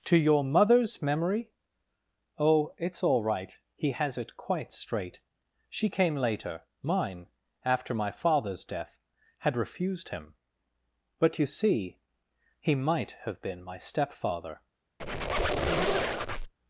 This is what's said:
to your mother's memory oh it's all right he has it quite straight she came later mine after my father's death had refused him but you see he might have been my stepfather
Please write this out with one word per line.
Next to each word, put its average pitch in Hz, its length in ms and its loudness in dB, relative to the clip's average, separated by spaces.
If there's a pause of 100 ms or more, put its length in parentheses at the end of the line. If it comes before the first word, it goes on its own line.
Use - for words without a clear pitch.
to 170 120 6
your 151 260 6
mother's 202 580 4
memory 170 500 0 (880)
oh 151 380 4
it's - 260 -4
all 131 200 4
right 101 360 -2 (160)
he 143 160 0
has 139 260 -2
it 120 180 -8
quite - 360 -4
straight - 480 -4 (500)
she - 200 -2
came 175 260 0
later 107 460 -2 (200)
mine 117 460 -2 (360)
after 127 300 0
my 104 180 0
father's 123 540 0
death 85 320 -8 (420)
had 131 180 0
refused 180 520 -4
him 78 240 -10 (840)
but 160 200 2
you 151 60 2
see 127 540 0 (600)
he 151 160 2
might 135 480 -2
have 101 180 -6
been 90 220 -6
my 90 140 -10
stepfather 87 840 -4 (2000)